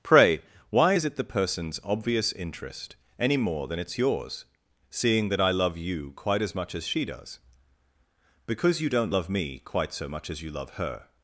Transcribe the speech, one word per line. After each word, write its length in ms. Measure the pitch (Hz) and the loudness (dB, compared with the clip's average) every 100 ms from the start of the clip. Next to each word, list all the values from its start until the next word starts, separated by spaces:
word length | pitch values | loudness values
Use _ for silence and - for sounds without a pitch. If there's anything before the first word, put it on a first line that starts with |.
Pray, 380 | - 156 101 78 - - _ | 10 8 8 4 -4 -20 _
why 240 | 110 170 | 2 4
is 120 | 196 | 2
it 120 | 147 - | -2 -4
the 80 | |
person's 560 | - 107 92 - 82 - | -4 0 0 -2 -6 -8
obvious 500 | 101 107 113 117 101 | -4 -2 0 0 0
interest 640 | - 85 - 67 - - - _ - | -4 -8 -8 -12 -12 -16 -18 _ -4
any 180 | 123 143 | 0 2
more 300 | 104 78 67 | 0 -2 -4
than 140 | 82 | -6
it's 180 | 90 - | -6 -2
yours?"" 460 | 131 87 58 - - _ _ _ _ | 0 0 -4 -14 -16 _ _ _ _
Seeing 380 | - 120 110 104 | -2 2 2 2
that 100 | 95 | 2
I 100 | 95 | 2
love 260 | 92 92 85 | 4 0 0
you 360 | 87 85 71 | -4 -4 -6
quite 280 | 69 104 101 | -8 -2 0
as 140 | 107 | 0
much 220 | 95 - 85 | -4 -6 -8
as 100 | - | -4
she 180 | 160 | -4
does? 360 | 117 62 - - - _ _ _ _ _ _ _ _ _ - | -4 -8 -14 -20 -20 _ _ _ _ _ _ _ _ _ -8
Because 340 | 113 170 156 | 0 2 2
you 80 | 156 | 0
don't 260 | 120 107 | 2 2
love 180 | 95 85 | 0 0
me 300 | 98 73 64 | -2 -2 -8
quite 340 | - 90 80 | -4 -2 -2
so 160 | - 73 | -4 -8
much 200 | 76 - | -8 -8
as 120 | 78 | -8
you 100 | 80 | -8
love 200 | 73 67 | -8 -10
her. 360 | - 80 55 - _ | -6 -6 -6 -14 _